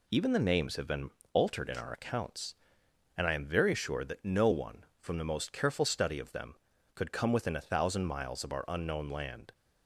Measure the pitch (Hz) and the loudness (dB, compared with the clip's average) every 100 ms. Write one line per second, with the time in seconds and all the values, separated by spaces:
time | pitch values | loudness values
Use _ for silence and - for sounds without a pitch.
0 | _ 123 254 247 101 87 69 - 76 73 | _ 2 4 4 4 4 2 -4 -4 -4
1 | 69 _ _ - 208 - - - 117 117 | -4 _ _ 4 4 0 -4 -6 -6 -10
2 | - 123 90 - - - _ _ _ _ | -4 -4 -4 -8 -10 -12 _ _ _ _
3 | _ - 85 76 69 87 196 156 - 65 | _ -2 0 0 2 2 4 0 -2 -4
4 | 67 - 98 95 113 80 58 55 - _ | -4 -6 0 4 4 4 -2 -12 -20 _
5 | - 85 80 78 - - 139 - 147 - | -6 -4 -2 -2 -4 -2 -2 0 -2 2
6 | 85 73 - - 62 - _ _ _ - | 0 0 -6 -8 -10 -16 _ _ _ -6
7 | 92 - 117 117 - 78 - 85 87 98 | -4 0 2 4 2 -2 0 2 2 2
8 | 90 69 65 64 71 69 - 87 80 78 | 0 -2 -4 -6 -4 -4 -4 -4 -2 -2
9 | 73 73 69 58 - _ _ _ | -2 -4 -4 -8 -16 _ _ _